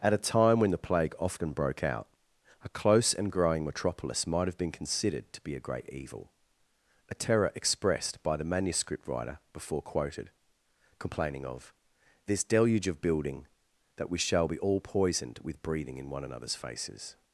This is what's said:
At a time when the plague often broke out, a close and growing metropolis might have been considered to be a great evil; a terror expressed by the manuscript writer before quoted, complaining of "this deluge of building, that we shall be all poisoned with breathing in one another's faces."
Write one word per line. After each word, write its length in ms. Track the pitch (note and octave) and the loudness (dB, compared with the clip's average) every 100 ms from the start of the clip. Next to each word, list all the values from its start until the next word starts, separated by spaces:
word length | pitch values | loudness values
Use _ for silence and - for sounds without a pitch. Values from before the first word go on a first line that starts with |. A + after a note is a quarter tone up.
At 100 | G#2 | 4
a 160 | G#2 - | 2 2
time 300 | A#2 A2+ A2+ | 6 6 6
when 120 | G#2+ | 4
the 80 | F2 | 2
plague 340 | - F2 D#2 - | 2 2 2 0
often 320 | F2+ - E2 | -4 -2 -4
broke 320 | C#2+ C#2 C2+ | 0 -2 0
out, 240 | D2+ A1+ - _ _ _ _ _ | -2 -2 -8 _ _ _ _ _
a 60 | - | -14
close 440 | - G#2+ A2 A#2 | 0 6 6 6
and 180 | - G2+ | 0 -2
growing 320 | F#2+ E2+ D#2+ | 2 2 2
metropolis 640 | D2+ - F2+ - C2 - | -2 -2 -2 -2 -6 -4
might 220 | - E2+ F#2 | 0 0 0
have 100 | F2 | -2
been 140 | E2+ | -6
considered 600 | - - - G#2+ C#2 - | -4 -6 -2 0 -2 -8
to 100 | - | -12
be 120 | - | -8
a 60 | C2+ | -8
great 280 | C2 B1+ - | -6 -8 -8
evil; 420 | C2+ C2+ A1 - _ _ _ _ _ _ _ _ | -12 -12 -14 -16 _ _ _ _ _ _ _ _
a 60 | |
terror 360 | - - A2 F#2+ | -8 2 4 4
expressed 720 | - - - G2+ C#2+ - - | 0 -2 2 2 2 -2 -4
by 120 | - | -2
the 140 | D2+ D#2+ | 0 0
manuscript 580 | F2+ F#2 D#2+ - - - | 0 2 0 -2 -6 -4
writer 340 | A#1+ A#1+ C#2+ _ | -4 -4 -10 _
before 300 | D#2+ - D2+ | -16 -6 -6
quoted, 480 | - D#2+ C#2+ - - _ _ _ _ _ _ _ | -2 -2 -2 -6 -14 _ _ _ _ _ _ _
complaining 480 | - - D#2 C2+ | -6 -2 -2 -2
of 260 | C2+ B1 - _ _ _ _ _ | -8 -10 -14 _ _ _ _ _
"this 180 | - G2+ | -4 -2
deluge 440 | - A2+ A#2 A2 F#2 | 4 4 6 4 0
of 160 | D#2 | 0
building, 440 | F2 D#2 C#2+ C2+ C#2 _ _ _ _ - | 0 2 0 -6 -14 _ _ _ _ -8
that 120 | D#2+ | -4
we 80 | F2+ | -2
shall 300 | - F2+ D#2+ | 2 2 2
be 100 | E2 | 0
all 200 | G2 G2 | 0 0
poisoned 580 | - G2+ F#2+ E2+ B1 A#1 | 0 2 2 2 -6 -10
with 200 | - D2 | -10 -8
breathing 360 | - D#2+ C2 C2 | -4 -4 -4 -8
in 100 | C2+ | -8
one 160 | C#2 | -8
another's 320 | C2 B1 A#1+ - | -8 -10 -8 -8
faces." 600 | B1+ A#1+ - G1+ - - _ | -8 -10 -12 -12 -16 -18 _